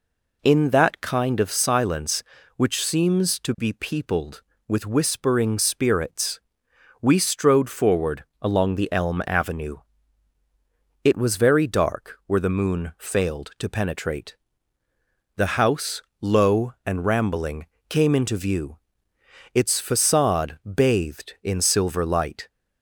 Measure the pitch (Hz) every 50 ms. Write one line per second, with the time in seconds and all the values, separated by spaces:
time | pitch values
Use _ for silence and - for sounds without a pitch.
0 | _ _ _ _ _ _ _ _ _ 131 147 151 151 139 120 135 156 - - _
1 | - - - 123 123 131 127 104 104 - - - - - 123 123 120 98 82 76
2 | 78 - - - - _ - - _ _ _ - 127 131 - - - - - 160
3 | 170 180 180 185 185 175 - - - - 117 - 120 110 107 _ - - 151 151
4 | 139 - 98 82 73 76 - - _ _ _ _ _ - 107 107 - 104 110 143
5 | 160 - - - - 135 123 123 117 110 110 104 - - - _ 131 123 107 87
6 | 80 - _ - - - - - _ _ _ _ _ _ _ _ _ - _ _
7 | - 123 151 185 - - - - - 147 135 139 135 - - - 123 110 92 82
8 | 80 78 76 - - _ _ _ - 101 101 95 95 95 92 95 101 - 90 92
9 | 87 85 85 87 - - 92 87 85 - 85 80 76 76 71 - _ _ _ _
10 | _ _ _ _ _ _ _ _ _ _ _ _ _ _ _ _ _ _ _ _
11 | _ 143 - - 120 120 104 92 117 123 143 156 156 113 - 101 85 - - -
12 | _ - - _ _ - 98 98 87 92 92 98 98 95 90 87 85 80 - _
13 | - - - 101 92 82 76 73 71 - - _ - 98 - 110 104 90 80 -
14 | - 82 76 71 - - _ _ _ _ _ _ _ _ _ _ _ _ _ _
15 | _ _ _ _ _ _ _ - 101 92 - - 117 113 143 151 - - - -
16 | _ _ _ _ - 101 104 107 104 98 101 110 120 123 - _ _ 104 95 90
17 | 87 101 110 117 113 101 85 85 80 78 76 76 76 _ _ _ _ _ - 156
18 | 156 151 147 135 127 - 117 95 90 98 98 87 76 69 76 _ _ _ _ _
19 | _ _ _ _ _ _ - - - - _ 123 123 - - - - - 127 -
20 | - - - 151 143 117 92 82 80 76 76 - _ 101 98 - 135 135 120 98
21 | 82 76 71 - - - - _ _ 98 98 90 87 - - 104 92 90 82 90
22 | 85 82 87 85 78 73 - - - _ _ _ _ _ _ _